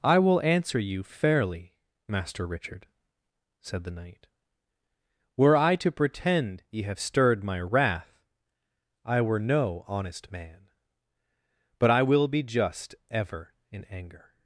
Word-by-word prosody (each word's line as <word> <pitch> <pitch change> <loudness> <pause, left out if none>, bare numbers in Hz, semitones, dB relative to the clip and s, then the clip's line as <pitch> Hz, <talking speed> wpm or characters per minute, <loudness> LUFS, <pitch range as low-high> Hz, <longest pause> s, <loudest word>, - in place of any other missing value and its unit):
"I 165 +6 +6
will 185 -1 +4
answer 165 -4 +1
you 95 -2 -5
fairly, 95 - -1 0.3
Master 90 -3 -5
Richard," 85 -1 -11 0.7
said 90 - -9
the 90 - -10
knight. 85 0 -17 1.1
"Were 140 +4 +7
I 160 +4 +5
to 180 0 0
pretend 145 - -1
ye 110 -1 -6
have 100 -1 -7
stirred 120 -6 +2
my 95 -3 -5
wrath, 90 0 0 0.8
I 120 +1 +1
were 110 -2 0
no 115 - -1
honest 100 -2 -8
man. 90 +2 -16 1.1
But 120 -1 +6
I 120 +2 +5
will 145 +2 +4
be 150 +2 -1
just 120 -1 -3
ever 90 -6 -6 0.2
in 100 -1 -14
anger. 90 -3 -16
110 Hz, 135 wpm, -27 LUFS, 90-145 Hz, 1.1 s, Were